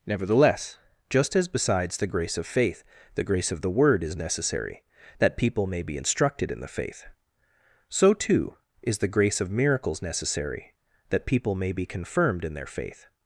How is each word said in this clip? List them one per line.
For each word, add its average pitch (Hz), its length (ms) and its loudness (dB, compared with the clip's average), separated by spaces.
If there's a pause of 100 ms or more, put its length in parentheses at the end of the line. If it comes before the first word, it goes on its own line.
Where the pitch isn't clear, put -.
Nevertheless, 104 720 2 (320)
just - 260 0
as 185 120 2
besides 92 500 -2
the 104 100 -2
grace 85 300 -4
of 82 100 -6
faith, 117 360 0 (320)
the - 80 -2
grace 90 280 0
of 82 100 -4
the 95 80 0
word 110 340 4
is 78 120 -6
necessary 71 680 -6 (360)
that 107 180 2
people 110 300 0
may 90 160 -4
be 73 140 -6
instructed 78 540 0
in 58 80 -6
the 64 80 -8
faith, - 380 -8 (840)
so 190 240 6
too 170 420 2 (260)
is 110 180 -2
the 104 80 0
grace 104 340 4
of 92 100 -4
miracles 123 500 0
necessary 73 720 -6 (360)
that - 160 0
people 120 300 0
may 92 160 -2
be 90 140 -4
confirmed 92 600 -2
in 78 80 -6
their 71 120 -8
faith. - 420 -10 (180)